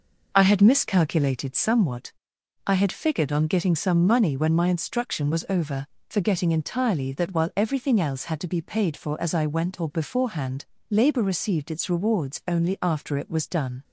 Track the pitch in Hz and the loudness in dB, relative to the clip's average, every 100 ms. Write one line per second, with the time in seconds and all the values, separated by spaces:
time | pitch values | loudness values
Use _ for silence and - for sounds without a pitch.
0 | _ _ _ 196 190 196 202 277 - 190 | _ _ _ 4 4 6 6 6 2 2
1 | 160 165 139 131 135 - - 240 160 123 | 2 2 0 0 -6 -4 0 2 2 -2
2 | - _ _ _ _ _ - 190 196 - | -10 _ _ _ _ _ -2 2 0 0
3 | 311 - 135 147 156 185 185 165 190 170 | -2 0 0 0 2 2 2 0 2 2
4 | 180 247 185 135 156 165 175 180 - 240 | 4 4 2 0 0 2 2 -2 -2 -6
5 | 240 - 143 165 - 190 147 135 139 - | -6 -4 -2 -2 -2 -2 -2 -6 -8 -18
6 | _ 208 180 185 170 160 - 240 254 160 | _ -2 0 0 0 0 -2 -2 0 0
7 | 135 139 175 170 165 - 214 269 285 226 | -4 -4 -2 0 -2 0 -2 -2 0 0
8 | 151 135 - 156 165 175 - 220 190 151 | 0 -4 -6 -4 -2 -4 -2 -2 -2 -2
9 | 151 151 165 170 151 156 175 - 160 165 | -6 -4 -2 0 0 0 -2 -4 -4 -4
10 | 151 247 254 156 131 131 - - _ 208 | -2 -2 -2 -2 -4 -6 -10 -20 _ 2
11 | 269 269 196 180 - 170 143 160 - 175 | 2 2 0 -2 0 -2 -2 -6 -2 0
12 | 208 214 135 - - 175 170 196 180 156 | 0 0 -2 -6 -2 0 0 0 -2 -2
13 | - 143 - 160 - 165 131 127 - | -2 -4 -2 -4 -2 -4 -4 -8 -12